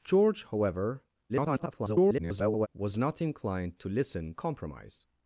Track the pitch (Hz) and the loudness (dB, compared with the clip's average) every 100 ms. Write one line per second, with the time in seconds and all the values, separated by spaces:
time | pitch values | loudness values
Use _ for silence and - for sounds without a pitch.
0 | - 190 214 202 - 107 104 87 104 135 | 4 6 6 2 -4 0 0 0 -4 -4
1 | _ _ _ 110 147 135 - - 107 107 | _ _ _ 0 0 0 -4 -4 0 4
2 | 190 120 85 92 107 110 107 85 101 107 | 4 4 -2 0 0 2 -2 -2 -4 0
3 | 135 - 160 - 107 92 90 - 98 104 | -2 0 -4 -4 -4 -4 -4 -6 -4 -2
4 | 139 90 80 82 170 139 82 65 52 - | -2 -4 -8 -6 -6 -6 -10 -12 -16 -18
5 | - _ | -18 _